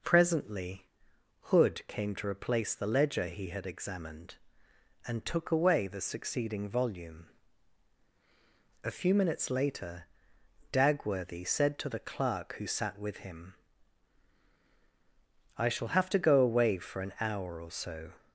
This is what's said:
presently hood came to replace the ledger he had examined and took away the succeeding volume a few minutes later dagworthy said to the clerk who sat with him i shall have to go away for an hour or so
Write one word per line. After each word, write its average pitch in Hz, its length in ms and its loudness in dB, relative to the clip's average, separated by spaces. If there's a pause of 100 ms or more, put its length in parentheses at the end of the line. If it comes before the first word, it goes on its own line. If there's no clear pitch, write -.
presently 107 840 2 (540)
hood 127 460 4
came 104 280 -2
to - 120 -6
replace 104 500 -2
the 104 120 -4
ledger 120 400 2
he 87 220 -6
had 92 180 -6
examined 85 720 -10 (720)
and 117 180 -4
took - 260 -4
away 160 360 4
the 92 140 -6
succeeding 107 680 -4
volume 87 580 -4 (1600)
a 117 60 0
few 180 220 0
minutes 190 380 2
later 110 540 -2 (680)
dagworthy 104 760 0
said 147 320 0
to 147 100 -6
the 117 120 -4
clerk 107 580 -2
who 104 100 -6
sat 104 320 -4
with 104 180 -4
him 90 380 -12 (2000)
i 120 120 2
shall 120 200 -2
have 185 220 2
to 196 80 2
go 147 220 8
away 117 380 4
for - 220 -8
an 98 200 -6
hour 95 420 -2
or 82 100 -12
so 80 400 -8 (220)